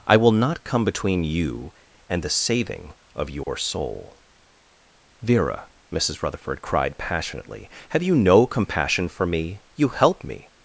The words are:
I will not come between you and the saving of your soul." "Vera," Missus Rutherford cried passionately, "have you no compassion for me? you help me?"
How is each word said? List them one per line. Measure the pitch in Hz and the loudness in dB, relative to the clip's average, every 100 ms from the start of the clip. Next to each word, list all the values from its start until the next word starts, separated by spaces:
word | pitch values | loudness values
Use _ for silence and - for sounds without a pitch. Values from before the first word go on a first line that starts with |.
| - | 4
I | 110 | 6
will | 117 | 6
not | 110 127 170 | 4 2 -2
come | - 123 | -2 0
between | 107 - 101 92 | 0 -2 -2 0
you | 80 80 80 58 71 _ _ _ - | 0 0 -2 -4 -12 _ _ _ -6
and | 87 | -4
the | 90 | -2
saving | - - 120 107 50 78 - _ | -4 -2 -2 -4 -8 -14 -20 _
of | - 73 | -8 -8
your | 71 69 64 | -6 -6 -6
soul." | - 92 67 50 50 - _ _ _ _ _ _ _ _ _ _ | -6 -6 -6 -8 -14 -20 _ _ _ _ _ _ _ _ _ _
"Vera," | 113 120 71 - - _ _ | 2 2 2 -4 -12 _ _
Missus | 82 - 76 | -4 -4 -4
Rutherford | 76 76 - 67 | -6 -6 -8 -8
cried | - 78 67 - | -2 -2 -2 -4
passionately, | - 85 - 65 - 52 - - - | -6 -6 -6 -12 -14 -16 -16 -20 -4
"have | - | -2
you | 180 160 | 2 4
no | 92 98 123 | 8 8 8
compassion | - 98 - 69 - 87 | 0 -2 -2 -2 -2 -4
for | - 90 | -4 -2
me? | 82 82 101 _ - | -2 -4 -10 _ -2
you | 143 | -2
help | - 143 185 | 2 2 2
me?" | - 55 - _ | -10 -14 -16 _